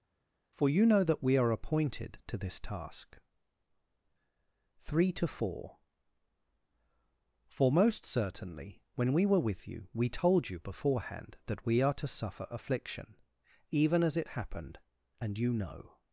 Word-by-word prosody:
For 140 Hz, -, +2 dB
you 195 Hz, +10 st, +5 dB
know 210 Hz, -3 st, +7 dB
that 160 Hz, -4 st, +1 dB
we 130 Hz, 0 st, +3 dB
are 120 Hz, -3 st, +4 dB
appointed 150 Hz, +3 st, -2 dB
to -, -, -5 dB
this 95 Hz, -2 st, -2 dB
task. -, -, -9 dB, 1.6 s
Three 175 Hz, +4 st, +1 dB
to 170 Hz, -, 0 dB
four -, -, -6 dB, 1.7 s
For 130 Hz, -, +3 dB
most 205 Hz, +8 st, +4 dB
certainly, 95 Hz, -, -3 dB
when 125 Hz, +2 st, +1 dB
we 180 Hz, +6 st, +4 dB
were 200 Hz, -3 st, +4 dB
with 105 Hz, -8 st, -4 dB
you, 110 Hz, -3 st, -11 dB
we 120 Hz, +1 st, +1 dB
told 175 Hz, -, +3 dB
you 90 Hz, -3 st, -8 dB
beforehand 120 Hz, +8 st, -4 dB
that -, -, -6 dB
we 115 Hz, +2 st, +4 dB
are 140 Hz, +1 st, +3 dB
to 140 Hz, -4 st, -2 dB
suffer -, -, -3 dB
affliction, -, -, -5 dB, 0.6 s
even 155 Hz, +3 st, +4 dB
as 165 Hz, -1 st, +2 dB
it 165 Hz, -, -3 dB
happened, -, -, -9 dB, 0.4 s
and 110 Hz, -2 st, -5 dB
you 120 Hz, +1 st, +1 dB
know. 105 Hz, -7 st, -7 dB
130 Hz, 140 wpm, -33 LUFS, 110-165 Hz, 1.7 s, know